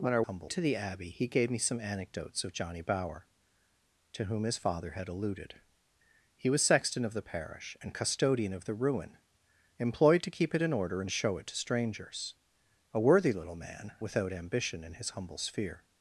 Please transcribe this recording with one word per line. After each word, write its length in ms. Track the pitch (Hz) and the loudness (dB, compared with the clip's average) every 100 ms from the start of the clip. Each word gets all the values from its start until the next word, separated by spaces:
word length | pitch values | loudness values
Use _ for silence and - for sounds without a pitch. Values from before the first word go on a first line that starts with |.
On 100 | 127 | 4
our 100 | 120 | 2
humble 280 | 110 92 | 2 -4
to 160 | 80 - | -6 -2
the 160 | 160 101 | 0 0
Abbey 320 | 101 90 90 | -4 -6 -10
he 180 | - 123 | -4 0
gave 220 | 127 120 | 2 2
me 80 | 117 | 2
some 240 | - 120 | -2 -2
anecdotes 640 | 107 98 92 - 78 - | -4 -4 -4 -8 -8 -8
of 80 | 95 | -8
Johnny 300 | - 87 85 | -6 -6 -4
Bower 420 | 82 95 90 76 _ _ _ _ _ _ _ _ _ | -2 0 -2 -8 _ _ _ _ _ _ _ _ _
to 120 | - | -6
whom 180 | 101 110 | -2 0
his 160 | 110 120 | -2 0
father 320 | 101 85 87 | -2 -2 -6
had 180 | 98 92 | -8 -8
alluded; 540 | 90 104 92 - - _ _ _ _ _ _ _ _ | -4 -4 -4 -10 -18 _ _ _ _ _ _ _ _
he 140 | 127 | 0
was 100 | 147 | 2
sexton 440 | - 151 - - | 6 6 4 -2
of 100 | 117 | -2
the 80 | 110 | -2
parish 520 | - 85 80 - - - | -4 -6 -6 -10 -14 -10
and 140 | 107 | -10
custodian 580 | - - - 139 127 104 | -4 -2 2 2 2 0
of 120 | 92 | -4
the 100 | 101 | -6
ruin, 420 | 107 135 123 - - _ _ _ _ _ _ | -2 0 -2 -6 -16 _ _ _ _ _ _
employed 420 | 120 117 151 170 | -2 8 8 8
to 160 | 180 - | 4 0
keep 160 | 165 | 0
it 80 | 165 | 2
in 140 | 165 | 2
order 260 | 127 87 90 | 2 0 0
and 100 | 95 | -2
show 280 | - 113 90 | 0 0 0
it 80 | - | -6
to 100 | - | -8
strangers; 800 | - 120 117 101 - - - - _ _ _ _ _ | 0 0 0 -4 -10 -10 -12 -14 _ _ _ _ _
a 80 | 113 | 2
worthy 320 | 120 190 165 | 6 6 6
little 220 | 98 82 | 0 -6
man, 380 | 85 - - - - | -10 -10 -12 -12 -8
without 300 | 110 113 95 | -2 0 0
ambition 520 | 92 87 123 - 87 | -4 -2 -2 -2 -6
in 100 | 82 | -10
his 160 | 85 - | -10 -8
humble 280 | - 90 85 | -8 -8 -8
sphere. 440 | - - 95 - _ _ | -6 -4 -4 -6 _ _